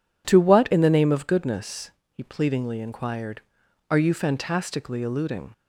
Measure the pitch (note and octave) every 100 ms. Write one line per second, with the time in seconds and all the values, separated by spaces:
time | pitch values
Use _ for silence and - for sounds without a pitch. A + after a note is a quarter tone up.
0 | _ _ - F#3 F3+ G3+ B3+ F3+ D#3+ D#3
1 | D3+ D3 - F#3 C#3 G2+ - - - _
2 | _ - - - D3 C3 B2 A2+ A2 A2+
3 | A#2+ A#2 A2 G#2+ _ _ _ _ _ D3+
4 | D#3+ E3 D#3+ C3+ - F3 - D3 - B2
5 | A#2+ B2+ D#3 A2 C2+ -